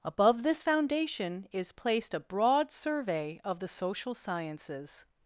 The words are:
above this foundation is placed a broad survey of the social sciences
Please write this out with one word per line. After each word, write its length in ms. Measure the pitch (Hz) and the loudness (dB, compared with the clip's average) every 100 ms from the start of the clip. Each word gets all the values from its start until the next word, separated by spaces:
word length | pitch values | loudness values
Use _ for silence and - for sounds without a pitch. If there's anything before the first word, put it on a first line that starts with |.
above 380 | 160 - 208 233 | -4 6 6 6
this 220 | 277 320 | 2 2
foundation 880 | - 311 294 302 320 - 180 180 196 | 2 2 2 0 0 -2 -4 -4 -4
is 220 | 190 180 | -4 -4
placed 420 | - 240 226 - | -4 0 0 0
a 60 | 160 | -6
broad 500 | - 196 233 277 294 | -4 2 4 4 2
survey 680 | - 311 302 226 160 151 160 | -4 -2 -2 0 -2 -4 -6
of 200 | 202 175 | -6 -6
the 80 | 185 | -6
social 440 | - 180 202 247 | -4 -4 -4 -6
sciences 920 | 240 - 175 160 151 - 139 143 - - _ | -6 -4 -4 -4 -8 -10 -10 -10 -16 -20 _